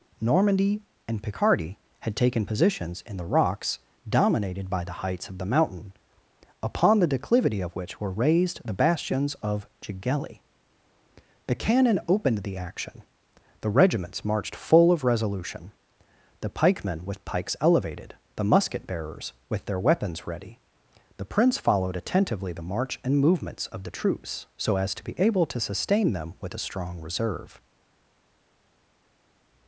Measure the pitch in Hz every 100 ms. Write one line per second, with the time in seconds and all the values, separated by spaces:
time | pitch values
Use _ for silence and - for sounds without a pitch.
0 | _ _ 113 156 143 98 196 208 _ _
1 | - 110 110 - 214 143 82 98 _ _
2 | - 107 127 120 95 110 185 - 85 90
3 | - 98 87 143 107 98 - - _ _
4 | 110 120 214 143 98 90 95 92 87 87
5 | 92 92 - 92 92 135 147 90 101 -
6 | _ _ _ _ - _ 110 - 190 220
7 | 175 131 - 254 175 107 90 - 90 -
8 | 101 92 135 165 180 - - 95 143 175
9 | - 135 143 - 104 104 - _ - 95
10 | 123 143 - - _ _ _ _ _ _
11 | _ - _ _ - 123 - 254 247 214
12 | - 208 135 107 98 92 90 - - -
13 | - _ _ _ _ _ 110 107 185 117
14 | 87 - 104 107 - - - 165 170 170
15 | 127 117 110 98 - - 92 _ _ _
16 | _ _ _ _ 107 - 180 185 101 82
17 | 90 95 - 90 - - 156 165 87 78
18 | - - _ - 101 170 - - - 87
19 | 78 - - _ _ 107 - 95 110 165
20 | 95 80 - 82 104 113 _ _ _ _
21 | _ - 98 - 254 - - 101 92 87
22 | - 190 196 98 95 85 82 101 131 -
23 | 131 143 143 175 113 - - 104 95 -
24 | 202 147 - - - - - 95 95 -
25 | - - 214 202 160 - - 101 - 208
26 | 190 90 80 - 90 87 - 95 87 87
27 | 78 - 113 82 - - _ _ _ _
28 | _ _ _ _ _ _ _ _ _ _
29 | _ _ _ _ _ _